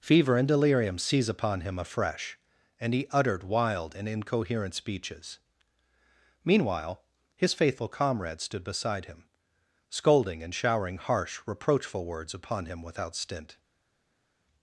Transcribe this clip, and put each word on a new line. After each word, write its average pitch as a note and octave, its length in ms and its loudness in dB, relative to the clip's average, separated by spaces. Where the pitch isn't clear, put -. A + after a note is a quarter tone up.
Fever D3 340 6
and B2+ 120 4
delirium C#3 500 4
seize C3 320 2
upon G2+ 320 -2
him F#2 160 -4
afresh, - 600 -4
and A#2 140 -2
he C3 180 -2
uttered B2 320 2
wild F#2+ 520 0
and G2+ 140 -6
incoherent A2 640 -2
speeches. - 640 -10
Meanwhile G2 600 2
his - 180 0
faithful C#3 340 2
comrade G#2 540 -2
stood F#2+ 220 -8
beside G2+ 420 -4
him, E2+ 200 -18
scolding A#2+ 520 4
and E2+ 120 -8
showering G#2+ 440 0
harsh, - 480 -2
reproachful G#2+ 600 0
words D#2+ 280 -8
upon F#2+ 320 -6
him E2+ 160 -8
without E2 340 -8
stint. - 420 -10